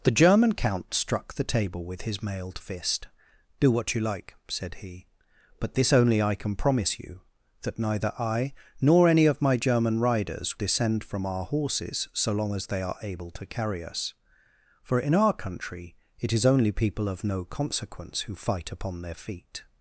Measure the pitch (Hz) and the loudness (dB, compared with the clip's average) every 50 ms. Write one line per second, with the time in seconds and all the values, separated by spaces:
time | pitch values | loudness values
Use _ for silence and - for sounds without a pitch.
0 | - 135 117 123 160 180 196 220 240 226 - - - 110 98 90 - _ - - | 2 2 4 6 6 8 8 6 6 4 2 0 0 0 0 -2 -4 _ 2 2
1 | - - - - - - - - - - - 117 104 92 87 87 85 87 92 90 | 2 2 -2 -4 -4 -8 -6 -6 -4 0 0 0 0 -2 -4 -8 -8 -8 -8 -8
2 | - 113 104 101 107 101 98 95 92 92 92 - - - 98 90 - - - - | -6 -6 -6 -6 -6 -8 -6 -6 -8 -10 -10 -12 -10 -10 -10 -4 -2 -2 -2 -2
3 | - - _ _ _ _ _ _ _ _ _ _ 147 135 113 117 - - - 117 | -4 -14 _ _ _ _ _ _ _ _ _ _ 4 4 4 4 0 -2 -4 -2
4 | 110 110 101 92 _ - - _ _ - - - 95 87 - - - 92 90 92 | -2 -4 -4 -6 _ -18 -20 _ _ -8 -6 -6 -6 -8 -10 -12 -12 -14 -14 -16
5 | _ _ _ _ _ _ _ _ _ _ - _ - - - 131 127 - 147 127 | _ _ _ _ _ _ _ _ _ _ -8 _ -6 -2 0 2 4 6 6 6
6 | 120 120 113 107 104 104 104 - - 104 101 - - 143 131 123 98 - - - | 6 6 4 4 2 2 0 -2 -4 -4 -4 0 0 2 2 2 2 0 0 0
7 | - - 87 90 _ _ _ _ _ _ _ _ - 113 - - 113 110 107 104 | -8 -16 -16 -18 _ _ _ _ _ _ _ _ -8 -8 -4 -4 -2 -2 -2 -2
8 | 104 107 - - 120 110 110 117 131 139 - - - - _ - 131 143 165 175 | -2 -4 -2 -4 -4 -2 -2 -2 -2 -4 -8 -16 -20 -20 _ 2 4 6 6 8
9 | 175 170 165 160 156 151 139 - 147 135 131 120 - 131 120 117 113 113 110 113 | 6 6 6 6 6 4 4 2 2 2 2 2 2 2 2 2 2 0 0 2
10 | 120 123 120 110 98 - 80 80 85 - - - 107 95 - - 120 110 110 107 | 2 2 2 0 -2 -4 -6 -4 -4 -6 -4 -2 -2 0 0 2 2 0 0 -2
11 | - - - 98 95 95 92 92 90 - 143 151 147 135 - - - - - - | -4 -6 -6 -4 -4 -4 -4 -4 -4 -2 -2 -2 0 0 -2 -2 -4 -4 -6 -6
12 | - - _ - - 117 104 104 107 104 101 98 - - 104 95 92 92 95 - | -6 -4 _ -2 0 0 0 -2 -2 -2 -2 -4 -4 -4 -4 -4 -2 -4 -6 -6
13 | - 104 92 85 87 87 - - 101 - - - 113 107 98 87 85 - - - | -8 -8 -8 -8 -10 -12 -10 -12 -14 -10 -6 -6 -4 -4 -4 -6 -8 -8 -8 -8
14 | - - - _ _ _ _ _ _ _ _ _ _ _ _ _ _ - 127 123 | -8 -8 -10 _ _ _ _ _ _ _ _ _ _ _ _ _ _ -2 -2 0
15 | 127 147 156 196 214 214 - - - 95 90 - - - 95 90 87 82 - _ | 2 2 2 4 4 2 0 -2 -8 -8 -8 -8 -10 -10 -12 -12 -14 -16 -20 _
16 | _ _ _ - - 107 113 110 120 127 135 135 117 104 101 - 117 104 - - | _ _ _ -6 -4 -2 0 4 4 6 6 6 4 2 2 0 0 0 0 -2
17 | 104 101 92 - - 104 98 95 90 _ - - 143 147 - - - - - - | -4 -4 -4 -4 -4 -4 -2 -4 -6 _ -6 -6 -4 -4 -4 -6 -6 -8 -12 -14
18 | 85 - - - - - 98 - - - 101 87 85 - 98 - - 98 90 87 | -14 -6 -6 -6 -6 -6 -10 -6 -4 -2 -2 -2 -4 -8 -8 -6 -6 -6 -6 -8
19 | 87 85 82 - - - 98 87 _ _ - - - _ _ _ | -8 -10 -10 -10 -10 -10 -10 -12 _ _ -14 -14 -14 _ _ _